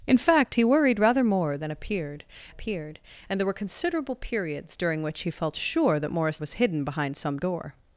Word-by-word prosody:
In 255 - +7
fact 305 -1 +4
he 235 - +5
worried 260 -2 +5
rather 235 +5 +5
more 180 -10 +1
than 155 +1 -6
appeared 150 -2 -6 0.3
appeared, 160 -8 -8 0.3
and 195 0 -1
there 195 - +1
were 195 - 0
considerable 265 - -3
periods 175 - -5
during 165 -3 -1
which 155 0 -5
he 175 - -3
felt 160 -1 -4
sure 290 - +2
that 150 - -4
Morris 160 -2 0
Was 150 -2 -5
hidden 185 -11 +1
behind 145 0 -3
some 145 -3 -3
door. 170 -5 -4
175 Hz, 195 wpm, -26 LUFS, 150-235 Hz, 0.3 s, In